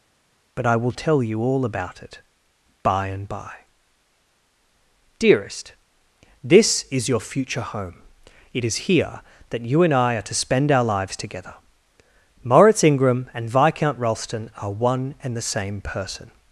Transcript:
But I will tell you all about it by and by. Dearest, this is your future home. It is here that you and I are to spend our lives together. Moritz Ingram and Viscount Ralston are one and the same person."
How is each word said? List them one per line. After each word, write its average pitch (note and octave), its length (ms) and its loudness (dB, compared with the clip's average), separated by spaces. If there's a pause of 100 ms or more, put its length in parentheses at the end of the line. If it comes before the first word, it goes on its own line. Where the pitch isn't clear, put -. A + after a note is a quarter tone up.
(540)
But A#2+ 120 -4
I A#2 100 2
will A#2+ 140 0
tell C#3 320 0
you A2 180 -4
all C3 240 0
about F#2+ 380 -8
it - 180 -20 (640)
by G2 240 0
and G2 200 -10
by. G#2 240 -12 (1700)
Dearest, G#3 540 2 (680)
this E3+ 480 4
is C3 180 -2
your A#2 120 0
future - 400 -6
home. G2 380 -10 (540)
It A#2+ 120 -4
is - 220 -4
here D3+ 340 0 (300)
that A#2+ 140 -6
you C#3 180 2
and E3 100 4
I B2 220 2
are G#2+ 120 -6
to - 80 -8
spend C#3 360 0
our B2+ 120 4
lives G2 320 -2
together. - 400 -14 (880)
Moritz F3 400 6
Ingram C3 520 2
and A#2 160 -8
Viscount C#3+ 480 2
Ralston A2+ 520 -4 (120)
are G2+ 80 -6
one B2+ 520 -2
and B2 140 -6
the A#2 60 -6
same G2+ 380 -6
person." - 500 -10 (220)